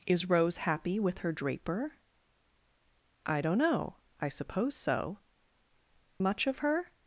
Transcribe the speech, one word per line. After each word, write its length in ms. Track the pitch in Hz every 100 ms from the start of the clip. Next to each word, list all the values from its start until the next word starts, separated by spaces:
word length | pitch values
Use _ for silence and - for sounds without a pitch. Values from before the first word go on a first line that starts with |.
"Is 240 | - 180 180
Rose 280 | 175 170 175
happy 420 | - 151 175 202
with 200 | 196 180
her 120 | 170
draper?" 600 | 160 139 127 - 180 302 - _ _ _ _ _ _ _ _ _ _ _ _
"I 160 | - 151
don't 160 | 151 196
know 380 | 320 240 - - _ -
I 100 | 147
suppose 460 | - 143 - 254
so." 440 | - - 123 - 202 _ _ _ _ _ _ _ _ _ _
"Much 300 | 190 208 269
of 120 | 262
her?" 340 | 294 320 359 _